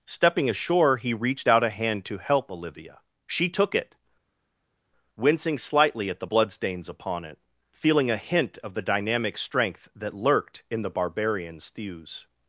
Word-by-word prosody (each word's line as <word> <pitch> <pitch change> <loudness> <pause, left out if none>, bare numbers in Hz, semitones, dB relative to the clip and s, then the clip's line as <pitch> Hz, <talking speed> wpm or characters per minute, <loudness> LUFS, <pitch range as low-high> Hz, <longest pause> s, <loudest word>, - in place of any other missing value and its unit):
Stepping 170 0 +3
ashore, 170 -7 +3
he 120 0 -3
reached 125 +4 -1
out 115 +1 +7
a 115 - +3
hand 110 -2 -3
to 100 - -7
help 140 +2 0
Olivia. 85 -4 -13 0.3
She 175 +1 +1
took 200 +2 +1
it, - - -2 1.2
wincing 150 +5 +2
slightly 125 -7 +3
at 90 - -7
the - - -6
bloodstains 95 -5 0
upon 85 -1 -7
it, 80 -1 -15 0.3
feeling 150 -5 +2
a 115 - +2
hint 170 +10 -1
of 105 -3 -10
the 110 - -4
dynamic 105 +1 0
strength - - -1
that - - -8
lurked - - 0
in 110 -1 -3
the - - -4
barbarian's 90 -2 -3
thews. 90 -7 -11
110 Hz, 160 wpm, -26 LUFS, 95-140 Hz, 1.2 s, out